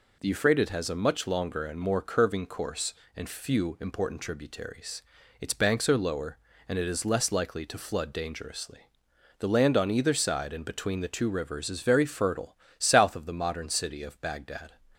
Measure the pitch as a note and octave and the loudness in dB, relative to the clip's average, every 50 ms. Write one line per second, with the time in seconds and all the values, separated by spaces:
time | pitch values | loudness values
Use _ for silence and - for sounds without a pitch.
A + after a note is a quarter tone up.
0 | _ _ _ _ - G2 F#2 - - D3 D#3 D3 G#2+ - F#2+ E2+ E2+ - E2+ F2 | _ _ _ _ -2 -2 -2 4 6 6 6 6 2 0 0 -4 -4 -4 -4 0
1 | G2+ C#3 D3 - - - F#2 F2+ F2+ E2 D#2 D#2 D#2 D#2 D#2 E2+ F2 F#2+ G2 F#2 | 0 0 0 0 -4 -2 -2 -2 -2 -2 -4 -6 -6 -6 -6 -4 -2 0 0 0
2 | - - - - A#2 G#2+ G2 F#2+ F2+ - - - D#2+ C2+ F2 - - - - - | -2 0 4 4 4 4 4 -4 -6 -6 -6 -6 -6 -6 -6 -6 -8 -8 -8 -12
3 | - _ _ - - - - - - - C3+ A2+ F2 E2+ D#2+ _ - F#2+ - - | -20 _ _ -10 -10 -10 -10 -10 -2 0 0 2 0 0 -4 _ -8 -8 -2 -2
4 | G2 - - D#2+ - - E2 C#2+ D2 C#2+ - - - - - - - - - - | -2 -2 -2 -8 -8 -8 -8 -8 -10 -14 -12 -10 -10 -10 -12 -12 -12 -12 -12 -12
5 | _ _ _ - - - _ _ - - - - G#2+ G2+ A2 A2+ - - C#3+ A#2+ | _ _ _ -20 -20 -20 _ _ -6 -6 0 2 4 2 4 2 4 4 4 4
6 | F#2 F2 D2+ C#2+ C#2+ D#2 - _ _ _ _ - - - - F#2 F2 F2 F2 - | 4 0 -2 -2 -4 -8 -10 _ _ _ _ -20 -8 -4 -2 0 0 0 -2 -2
7 | - G#2+ A2 A#2+ - - G#2 F#2 F2 - - E2 D#2+ - - - - - G#2+ F#2 | 0 0 2 2 2 2 0 0 0 -2 -6 -8 -8 -8 -10 -12 -8 -4 -2 -2
8 | D#2+ D2 C#2+ E2 D#2+ D#2+ D2+ - - - - - - - - - - _ _ _ | -2 -2 -6 -6 -6 -6 -8 -10 -12 -12 -10 -12 -12 -12 -14 -20 -20 _ _ _
9 | _ _ _ _ _ _ _ _ - G2 G#2+ A#2 C3 C#3+ C3 G#2+ F#2+ G2 G#2+ A#2+ | _ _ _ _ _ _ _ _ 0 4 6 6 6 6 6 4 4 4 2 2
10 | B2+ D#3 C#3+ - - - D#2+ C#2+ C#2+ D2 - E2 D#2+ E2 - - - G2+ F#2+ F#2 | 2 2 2 2 0 0 0 -2 -4 -6 -8 -8 -8 -8 -8 -4 -4 -2 -2 -2
11 | F2+ - - - A#2+ A2+ F#2+ F2+ E2 - D2+ D2 E2+ - F#2+ F2 - A#2+ B2 C#3 | -4 -4 -2 -2 -2 0 0 -2 -4 -4 -6 -6 -6 -6 -6 -2 4 4 6 6
12 | D3+ D3 - - G#2 F#2 E2+ - - - _ _ _ - _ _ - - - A#2+ | 4 2 0 0 0 0 0 -2 -8 -12 _ _ _ -20 _ _ 2 8 8 8
13 | G#2+ F#2+ - F2+ D#2+ F2+ F2 F2 F2 F2 E2+ E2+ D#2+ D2+ - - - E2 D#2 D2 | 8 8 2 -8 -8 -8 -4 -2 -2 -2 -2 -4 -6 -4 -2 -2 -2 -4 -6 -8
14 | D2 C#2 - _ - E2 D2+ D2 C#2+ - D2 D2+ D#2+ D#2+ - _ _ - - | -10 -10 -10 _ -6 -6 -6 -6 -10 -10 -12 -12 -12 -14 -20 _ _ -20 -20